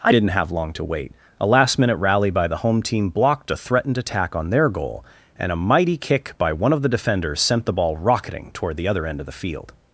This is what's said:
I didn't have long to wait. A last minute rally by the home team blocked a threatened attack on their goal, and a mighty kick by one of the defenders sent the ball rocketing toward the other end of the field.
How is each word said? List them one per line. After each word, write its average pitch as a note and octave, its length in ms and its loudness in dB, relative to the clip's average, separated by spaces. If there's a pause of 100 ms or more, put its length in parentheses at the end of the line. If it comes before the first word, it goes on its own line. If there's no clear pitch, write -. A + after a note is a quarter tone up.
I - 80 4
didn't G#2+ 200 6
have F2 220 0
long D#2+ 220 -4
to E2 100 -6
wait. D#2 280 -4 (300)
A G2 40 2
last B2 320 4
minute A#2+ 200 2
rally G2 320 2
by F2 180 0
the E2 100 -2
home A2+ 240 2
team G#2 280 -2
blocked B2+ 420 0
a - 40 0
threatened B2 420 -2
attack G2 360 -4
on E2 160 -4
their C#3 200 2
goal, C#2+ 340 -6 (340)
and F2+ 140 -2
a E2+ 60 -2
mighty D3+ 400 2
kick - 400 -2
by D#2+ 160 2
one G2+ 180 2
of D3 100 0
the C#3 60 0
defenders F#2+ 540 0
sent A#2 240 0
the F#2 80 -2
ball E2+ 240 0
rocketing - 560 -2
toward E2 240 -6
the E2+ 100 -4
other F2+ 180 -2
end D2+ 140 -6
of C#2 60 -10
the C2+ 60 -14
field. - 420 -8 (200)